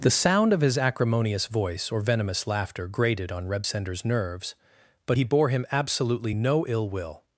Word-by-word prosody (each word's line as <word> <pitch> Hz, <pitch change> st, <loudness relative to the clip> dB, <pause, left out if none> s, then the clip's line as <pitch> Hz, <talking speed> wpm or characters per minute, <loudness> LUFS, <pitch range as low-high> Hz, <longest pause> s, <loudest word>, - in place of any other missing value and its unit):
The 125 Hz, -, +5 dB
sound 200 Hz, +10 st, +5 dB
of 195 Hz, -6 st, +3 dB
his 140 Hz, -1 st, +3 dB
acrimonious 115 Hz, -6 st, +1 dB
voice 100 Hz, -6 st, -3 dB
or 110 Hz, -1 st, -1 dB
venomous 105 Hz, -4 st, 0 dB
laughter 100 Hz, -3 st, -4 dB
grated 105 Hz, -2 st, -1 dB
on 90 Hz, 0 st, -7 dB
Reb 100 Hz, +1 st, -3 dB
Sender's 95 Hz, -1 st, -4 dB
nerves, 95 Hz, -6 st, -3 dB, 0.5 s
but 125 Hz, -, +1 dB
he 135 Hz, +2 st, +2 dB
bore 145 Hz, +4 st, +3 dB
him 130 Hz, 0 st, 0 dB
absolutely 120 Hz, -5 st, 0 dB
no 135 Hz, +9 st, +1 dB
ill 110 Hz, -4 st, -2 dB
will. 80 Hz, -6 st, -8 dB
115 Hz, 180 wpm, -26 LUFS, 95-130 Hz, 0.5 s, The